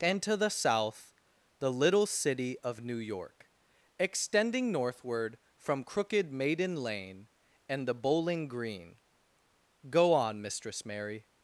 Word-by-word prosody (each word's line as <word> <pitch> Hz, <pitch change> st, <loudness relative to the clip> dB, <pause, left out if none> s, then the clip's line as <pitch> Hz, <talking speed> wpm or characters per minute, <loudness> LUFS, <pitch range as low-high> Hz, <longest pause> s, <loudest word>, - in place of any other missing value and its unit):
And 185 Hz, +3 st, +3 dB
to 215 Hz, +2 st, +3 dB
the 215 Hz, 0 st, +3 dB
south 110 Hz, -, +1 dB, 0.5 s
the 135 Hz, -1 st, +1 dB
little 185 Hz, +11 st, +5 dB
city 130 Hz, -8 st, 0 dB
of 120 Hz, -3 st, -5 dB
New 120 Hz, 0 st, -6 dB
York 110 Hz, -1 st, -9 dB, 0.5 s
extending 220 Hz, +6 st, +2 dB
northward 125 Hz, -, -2 dB, 0.2 s
from 140 Hz, -3 st, -2 dB
crooked 205 Hz, -, 0 dB
Maiden 160 Hz, +7 st, 0 dB
Lane 100 Hz, -5 st, -6 dB, 0.4 s
and 135 Hz, -1 st, -3 dB
the 125 Hz, -, +1 dB
Bowling 160 Hz, +5 st, +1 dB
Green... 110 Hz, -9 st, -8 dB, 0.9 s
"Go 170 Hz, +3 st, +7 dB
on, 110 Hz, -8 st, +2 dB
Mistress 105 Hz, +1 st, -6 dB
Mary." 105 Hz, 0 st, -7 dB
130 Hz, 125 wpm, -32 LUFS, 110-175 Hz, 0.9 s, Go